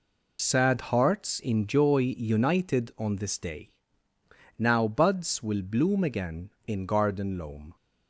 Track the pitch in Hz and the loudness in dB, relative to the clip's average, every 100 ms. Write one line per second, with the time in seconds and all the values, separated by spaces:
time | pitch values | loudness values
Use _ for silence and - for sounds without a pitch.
0 | _ _ _ - - 131 131 127 - 120 | _ _ _ -8 -2 2 2 0 0 2
1 | 139 202 - - 135 110 104 139 147 139 | 2 2 -6 -6 0 0 2 2 4 4
2 | 127 120 110 110 131 185 180 127 117 - | 0 -2 0 2 4 0 0 -2 -2 -6
3 | 107 98 101 - 87 78 98 _ _ _ | -4 -2 -4 -6 -6 -8 -14 _ _ _
4 | _ _ _ - - - 113 117 113 110 | _ _ _ -20 -20 -2 2 4 2 4
5 | 175 190 170 - 107 104 95 113 175 202 | 2 2 -4 -6 -2 -2 0 0 2 2
6 | 170 110 90 82 92 _ - 104 92 104 | 0 -2 -6 -8 -10 _ -6 -6 0 2
7 | 104 98 98 92 76 73 76 - _ _ | 2 0 -4 -4 -8 -12 -16 -20 _ _